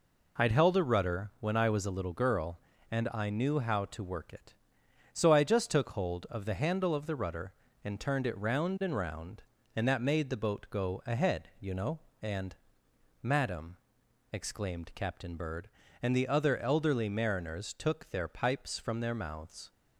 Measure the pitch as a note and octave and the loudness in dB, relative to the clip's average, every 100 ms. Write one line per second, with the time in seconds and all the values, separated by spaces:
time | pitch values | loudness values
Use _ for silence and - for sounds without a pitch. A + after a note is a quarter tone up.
0 | _ _ _ - A#2 A2+ F3 F#3 C#3+ A2 | _ _ _ 2 4 8 6 6 4 4
1 | F2+ F2 G#2 _ G#2+ A2 A2+ G#2+ G2 F#2+ | 4 0 -4 _ 0 2 4 2 0 -2
2 | F#2 E2+ B2+ G2+ D#2+ E2+ _ _ _ A2+ | -4 0 2 2 -2 -8 _ _ _ -2
3 | A2+ A2+ G#2 G#2+ C3+ D3 A#2 G#2 G2 - | -2 -2 -2 0 0 0 0 0 -2 -8
4 | F#2 F2 - - - _ _ _ _ _ | -6 -6 -8 -18 -20 _ _ _ _ _
5 | - - E3 D3+ D3 A#3 - D3+ - - | -16 4 8 8 8 4 4 2 2 -2
6 | F2+ F2 - A2 G2+ F2+ E3+ F#3+ F#3 D3 | -2 -4 -6 -6 -4 0 0 0 0 -2
7 | D3+ C#3+ F2+ E2 F#2+ _ _ _ G#2 G2+ | -2 -2 -2 -4 -10 _ _ _ -6 -4
8 | - C3+ B2+ G2 G#2+ C3 F3 F#3+ F#3+ B2 | -2 0 0 0 0 0 0 -2 -2 0
9 | E2 D#2 E2+ A2 - _ _ - A#2+ C3 | -2 -4 -10 -12 -18 _ _ 0 2 2
10 | B2+ D#3 C#3 B2 G#2+ G#2 - G#2 F#2 F#2+ | 2 0 0 -2 -2 -2 -4 -2 -2 -2
11 | - A#2 F3 E2+ - - G2 F#2 G#2+ D#3+ | -4 0 2 0 -6 -10 -6 -2 -2 -4
12 | - _ A2 G2 F#2+ - _ _ _ _ | -12 _ -4 -4 -4 -10 _ _ _ _
13 | _ _ A2+ D3 A#2+ E2+ E2 F2+ _ _ | _ _ 0 0 0 -4 -8 -16 _ _
14 | _ _ _ G2 - - G2 E2+ E2 - | _ _ _ -8 -8 -4 -4 -4 -8 -4
15 | F#2+ - F2 E2+ E2 E2 - _ - - | -4 -4 -10 -6 -4 -6 -8 _ -20 -6
16 | B2 B2+ B2+ D3 D3 B2+ A#2+ D#3 D3+ B2+ | 0 0 2 2 2 0 2 2 2 2
17 | G#2+ G2+ A2+ F#2+ E2 E2 G#2+ - D#3 D#3+ | 0 0 0 0 -4 -8 -8 -4 -2 -2
18 | - F#2 E2+ - B2 C3+ - - - A2+ | -6 -4 -4 -2 -2 -2 -6 -8 -4 -4
19 | A#2 A#2 E2 D#2 D#2 - - _ _ | -2 -4 -6 -8 -12 -16 -18 _ _